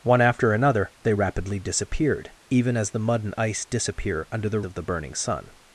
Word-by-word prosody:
One 125 +1 +6
after 120 -2 +5
another 105 -4 +3
they 115 - +4
rapidly 100 -1 -1
disappeared, 90 - -1 0.2
even 125 -2 +3
as 105 -2 0
the 120 - -3
mud 115 0 +1
and 100 - -6
ice 110 -3 -1
disappear - - -3
under 110 -1 -2
the 110 0 -1
of 95 -2 -8
the 90 - -7
burning 80 -6 -5
sun. - - -3
110 Hz, 200 wpm, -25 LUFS, 100-120 Hz, 0.2 s, One